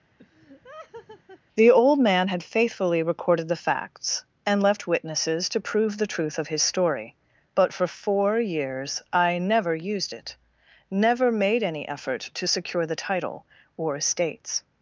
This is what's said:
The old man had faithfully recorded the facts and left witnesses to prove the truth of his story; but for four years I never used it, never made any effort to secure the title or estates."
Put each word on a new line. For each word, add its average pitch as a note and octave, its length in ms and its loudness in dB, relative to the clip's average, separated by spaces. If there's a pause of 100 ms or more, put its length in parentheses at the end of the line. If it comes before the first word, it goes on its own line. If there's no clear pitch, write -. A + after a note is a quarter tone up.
(1600)
The A3+ 160 8
old C#4 260 6
man F#3+ 300 4
had F3+ 160 -4
faithfully F#3+ 580 0
recorded E3 460 0
the E3 80 0
facts - 640 -4 (240)
and G3+ 160 2
left G3+ 240 2
witnesses E3 600 -2
to A3+ 100 -2
prove G#3 400 -2
the G#3 80 0
truth D#3 320 -4
of D3+ 80 -4
his D#3 160 -4
story; C#3 540 0 (400)
but F#3+ 160 4
for F3+ 160 -2
four G3+ 500 0
years C#3+ 640 -4 (100)
I F3 260 2
never F#3 360 0
used F#3 380 -6
it, - 240 -14 (560)
never A#3 400 4
made G#3+ 320 2
any D#3+ 240 -4
effort C3+ 480 -6
to F3+ 120 -4
secure F3 380 -2
the D#3 120 -4
title F3 500 -6 (320)
or D#3+ 180 -2
estates." - 640 -4 (200)